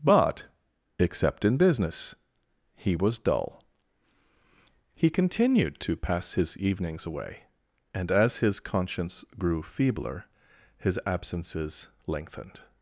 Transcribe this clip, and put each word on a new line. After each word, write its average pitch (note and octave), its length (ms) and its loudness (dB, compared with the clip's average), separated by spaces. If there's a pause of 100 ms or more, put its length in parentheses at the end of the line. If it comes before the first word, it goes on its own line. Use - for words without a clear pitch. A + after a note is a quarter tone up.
But, D3 420 4 (520)
except - 480 2
in A2+ 120 4
business, C3+ 580 0 (580)
he F#2 220 0
was G2+ 240 0
dull. A#1 460 -2 (1300)
He E3 160 2
continued F#3 720 2
to - 160 -2
pass - 380 -4
his F2 240 0
evenings F2+ 500 -2
away; C2 380 -10 (500)
and F2+ 160 -2
as G#2+ 260 4
his G#2 220 2
conscience - 680 -4 (140)
grew E2 240 0
feebler, F2+ 600 -4 (520)
his F#2 300 0
absences E2 800 -4 (180)
lengthened. - 560 -8 (200)